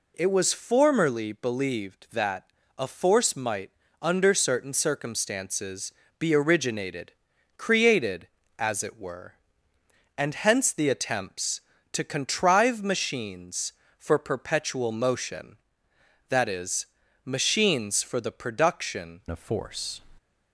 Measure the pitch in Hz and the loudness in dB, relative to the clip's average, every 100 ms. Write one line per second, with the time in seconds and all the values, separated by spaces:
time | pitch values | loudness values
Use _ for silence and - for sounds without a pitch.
0 | _ - 180 190 180 - - 240 302 254 | _ -2 2 4 2 -2 0 4 6 6
1 | 156 117 107 104 127 123 139 117 98 _ | 2 0 -6 -4 -4 -2 -2 -2 -6 _
2 | - 110 104 92 _ _ _ - 131 - | -8 -2 -2 -2 _ _ _ -8 -8 0
3 | 185 220 233 139 123 101 95 _ _ _ | 4 4 2 -2 -4 -4 -6 _ _ _
4 | 156 185 190 190 - 123 139 135 160 143 | -2 4 4 4 2 0 -2 -2 0 -2
5 | 123 110 - 101 95 - 98 95 - _ | -6 -6 -6 -6 -6 -8 -8 -8 -12 _
6 | _ _ 165 147 147 170 131 110 92 87 | _ _ 2 4 6 4 2 -4 -6 -8
7 | 85 _ _ _ _ - - 226 233 208 | -14 _ _ _ _ -12 2 6 6 4
8 | 113 90 - _ _ - 110 104 104 113 | 0 -4 -10 _ _ -4 -2 -2 -6 -10
9 | 92 87 95 _ _ _ _ _ _ _ | -12 -12 -16 _ _ _ _ _ _ _
10 | _ - 147 147 214 254 - - 147 123 | _ -4 -4 2 2 4 2 0 0 0
11 | - 110 95 - - - _ _ _ - | -2 -4 -6 -8 -6 -6 _ _ _ -8
12 | 156 151 135 - 180 190 247 226 196 185 | -6 -6 -4 2 4 6 4 0 -4 -2
13 | - 135 104 90 90 - - _ _ _ | -4 -6 -8 -10 -10 -8 -8 _ _ _
14 | - 151 - 131 - 156 - 131 120 110 | 0 0 0 -6 -2 -2 -2 -4 -4 0
15 | 127 123 - - - - _ _ _ _ | 0 0 -6 -10 -14 -20 _ _ _ _
16 | _ _ _ 131 113 92 90 - - _ | _ _ _ 0 0 -2 -4 -6 -6 _
17 | _ _ - 131 - - 214 139 104 - | _ _ -8 -2 0 4 2 2 0 -4
18 | - 127 107 - 123 110 160 - - 104 | -2 -4 -4 -6 -8 2 2 2 -8 -8
19 | 85 85 - 82 - 104 - - - - | -10 -14 -10 -10 -4 -6 -4 -10 -10 -12
20 | - - _ _ _ | -18 -20 _ _ _